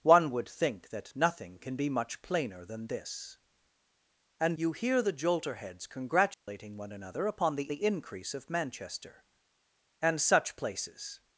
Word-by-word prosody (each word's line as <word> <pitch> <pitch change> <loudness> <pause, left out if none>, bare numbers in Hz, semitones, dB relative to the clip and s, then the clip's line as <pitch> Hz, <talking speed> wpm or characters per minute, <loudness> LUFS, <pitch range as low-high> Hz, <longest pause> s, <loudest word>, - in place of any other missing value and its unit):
One 165 -2 +10
would 120 -1 -3
think - - -1
that - - -9
nothing 165 - +1
can 130 0 -7
be 140 +2 0
much 120 -3 -2
plainer 130 - -2
than 110 +3 -9
this; - - -7 1.0
and 165 +1 +2
you 165 0 0
hear 250 +6 +2
the 200 -3 +2
jolterheads 155 - -2
congratulating 130 - 0
one 105 0 -9
another 100 - -4
upon 175 -7 +1
the 140 +1 -3
the 145 +7 -4
increase 150 - -1
of 135 +2 -9
Manchester, 160 -8 -5 0.8
and 160 -1 +4
such - - +6
places! 410 -1 -6
150 Hz, 150 wpm, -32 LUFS, 115-170 Hz, 1.0 s, One